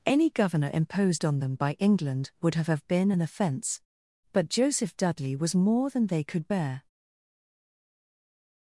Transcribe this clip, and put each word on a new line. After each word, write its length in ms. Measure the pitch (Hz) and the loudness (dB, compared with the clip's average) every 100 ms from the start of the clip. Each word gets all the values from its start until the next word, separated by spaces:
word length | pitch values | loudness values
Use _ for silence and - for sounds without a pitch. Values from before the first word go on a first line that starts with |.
Any 260 | - 285 330 | 2 2 2
governor 400 | - 196 160 143 | 2 0 2 0
imposed 500 | 160 160 190 196 160 | -2 -2 0 0 0
on 160 | 160 143 | 0 0
them 140 | 131 | -2
by 200 | 131 143 | -2 -4
England 580 | 151 202 196 143 131 135 _ | 0 2 2 0 -4 -6 _
would 140 | 170 | -2
have 100 | 160 160 | 0 0
have 200 | 151 - | -2 0
been 240 | 180 196 | 0 2
an 120 | 185 | 0
offence; 600 | 160 - 190 131 - - _ _ _ _ _ | -2 -2 -2 -2 -6 -10 _ _ _ _ _
but 160 | 196 156 | -2 0
Joseph 500 | - 277 269 202 | 0 0 0 -4
Dudley 400 | - 185 156 135 | -2 -2 -2 -4
was 200 | 135 165 | -2 0
more 340 | 185 190 233 269 | 2 2 2 0
than 160 | 262 | 0
they 180 | 214 165 | 0 0
could 280 | 147 180 156 | -2 -6 -2
bear. 340 | 202 143 131 _ _ _ _ _ _ _ _ _ _ _ _ _ _ _ _ _ _ _ | -2 -2 -6 _ _ _ _ _ _ _ _ _ _ _ _ _ _ _ _ _ _ _